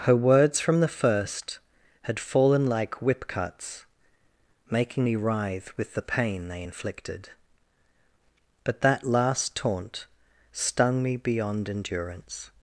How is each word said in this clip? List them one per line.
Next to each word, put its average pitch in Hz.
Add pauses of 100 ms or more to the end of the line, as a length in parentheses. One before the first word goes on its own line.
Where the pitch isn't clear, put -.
Her 123
words 135
from 165
the 165
first - (420)
had 113
fallen 139
like 113
whip 123
cuts, - (840)
making 120
me 117
writhe 104
with -
the 107
pain 98
they 90
inflicted; 90 (1300)
but -
that 135
last 123
taunt 95 (460)
stung 127
me 127
beyond 107
endurance. 95 (140)